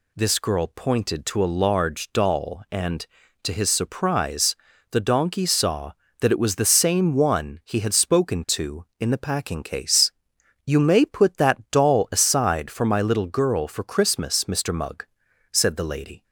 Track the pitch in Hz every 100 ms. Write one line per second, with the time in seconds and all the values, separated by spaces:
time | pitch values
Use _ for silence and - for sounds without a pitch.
0 | _ - 107 - - 95 82 - 135 123
1 | 104 80 - 110 92 87 98 98 82 76
2 | - - 98 80 - 87 - 101 90 82
3 | - _ _ _ - 87 101 - 90 -
4 | 185 151 71 73 - - _ _ _ 117
5 | 104 127 170 190 180 - 95 76 71 -
6 | _ _ - 95 113 98 110 - - 180
7 | 180 135 147 92 73 71 - 117 107 -
8 | - 170 180 87 80 - 73 76 - _
9 | 113 135 151 143 - 80 - 67 - -
10 | - _ _ _ _ _ - 147 147 202
11 | 294 - 190 - 139 - - 143 143 127
12 | - - - 143 113 82 73 - 117 104
13 | 104 110 92 131 135 98 76 - - -
14 | 208 - 76 - - 95 - 85 71 -
15 | - _ _ _ _ - 98 80 82 69
16 | 67 71 _